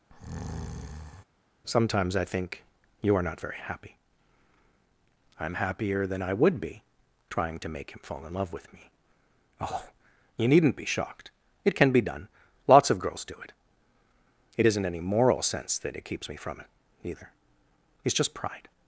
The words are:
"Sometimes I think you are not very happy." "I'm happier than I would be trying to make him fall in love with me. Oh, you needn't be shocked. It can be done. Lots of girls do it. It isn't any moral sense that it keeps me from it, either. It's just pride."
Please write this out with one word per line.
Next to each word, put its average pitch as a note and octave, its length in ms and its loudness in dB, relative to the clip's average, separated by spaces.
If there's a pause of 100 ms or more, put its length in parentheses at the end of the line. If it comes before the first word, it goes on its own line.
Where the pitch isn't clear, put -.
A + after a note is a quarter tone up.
(1700)
"Sometimes G2+ 500 2
I F2+ 80 2
think F#2 400 -6 (380)
you G#2 140 4
are F2+ 80 2
not D#2+ 180 -6
very - 180 -10
happy." - 400 -12 (1400)
"I'm E2 160 -4
happier G2 500 -2
than F#2 160 -4
I F#2 120 -2
would C#3+ 260 4
be - 240 -10 (460)
trying E2 300 -4
to - 100 -8
make D2 220 -10
him - 120 -20
fall - 220 -10
in D#2+ 80 -12
love F#2 180 -4
with - 220 -12
me. - 180 -20 (680)
Oh, - 240 -6 (520)
you A2+ 120 2
needn't D3+ 260 6
be - 100 -12
shocked. - 460 -6 (320)
It G3+ 120 2
can C#3 160 6
be B2 100 6
done. D#2 260 -8 (400)
Lots C#3 240 10
of G2+ 80 2
girls F2 240 -6
do - 200 -12
it. - 100 -16 (1040)
It A2+ 100 6
isn't G2+ 200 4
any E2+ 140 -4
moral G2 440 2
sense - 340 -4
that C#2 180 -8
it - 80 -10
keeps - 280 -8
me D2 80 -10
from - 240 -10
it, - 60 -20 (360)
either. - 300 -10 (720)
It's B2+ 100 2
just - 180 0
pride." - 360 -10 (180)